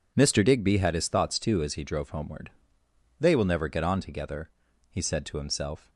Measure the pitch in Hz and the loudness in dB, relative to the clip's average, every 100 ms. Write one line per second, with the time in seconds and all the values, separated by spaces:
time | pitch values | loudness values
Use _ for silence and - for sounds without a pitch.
0 | _ - 143 - 104 135 95 101 92 82 | _ 2 4 6 4 4 4 2 2 0
1 | - 98 80 - - 98 73 - 71 78 | 0 0 0 -2 0 0 0 -6 -6 -6
2 | 73 78 76 76 - _ _ _ _ _ | -4 -8 -8 -10 -16 _ _ _ _ _
3 | _ _ 156 147 95 85 78 82 82 95 | _ _ 2 4 4 2 0 -2 0 -2
4 | 82 73 71 73 78 _ _ _ _ - | -4 -8 -8 -8 -10 _ _ _ _ -6
5 | - 78 73 76 71 - 71 78 _ | -4 -4 -4 -8 -6 -6 -6 -8 _